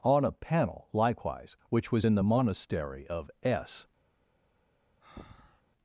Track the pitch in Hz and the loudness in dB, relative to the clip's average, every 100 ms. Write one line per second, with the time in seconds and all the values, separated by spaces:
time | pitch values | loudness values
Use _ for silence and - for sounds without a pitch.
0 | 127 143 127 - - 165 117 - - 107 | 4 2 2 -4 -2 0 0 -4 -4 0
1 | 113 113 80 64 60 - _ 117 - 117 | 2 0 -6 -8 -14 -20 _ -2 2 2
2 | 110 104 98 117 123 92 - 87 73 67 | 4 4 4 4 2 -2 -4 -4 -4 -10
3 | 71 85 78 _ 127 104 - - - _ | -8 -8 -8 _ -4 -4 -6 -16 -18 _
4 | _ _ _ _ _ _ _ _ _ _ | _ _ _ _ _ _ _ _ _ _
5 | - - - - - _ _ _ | -20 -20 -20 -20 -20 _ _ _